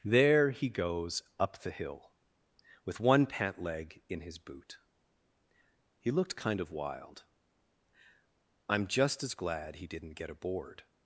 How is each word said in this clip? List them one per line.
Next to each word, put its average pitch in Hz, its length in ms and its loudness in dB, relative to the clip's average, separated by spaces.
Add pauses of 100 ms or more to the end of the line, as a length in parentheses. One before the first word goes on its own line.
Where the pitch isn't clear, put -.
There 139 460 6
he 135 180 -4
goes 85 540 -2 (180)
up - 200 0
the - 100 -8
hill, 71 440 -8 (720)
with - 140 -6
one 131 280 8
pant 98 340 -2
leg 80 480 -6
in 85 120 -6
his 80 180 -10
boot. - 380 -16 (1200)
He - 100 0
looked 170 260 0
kind 107 240 0
of 85 120 -4
wild. 71 540 -8 (1400)
I'm 104 200 2
just 135 340 2
as 135 140 -6
glad 78 400 -4
he 85 120 -12
didn't 82 280 -10
get 80 140 -10
aboard!" 90 540 -8 (220)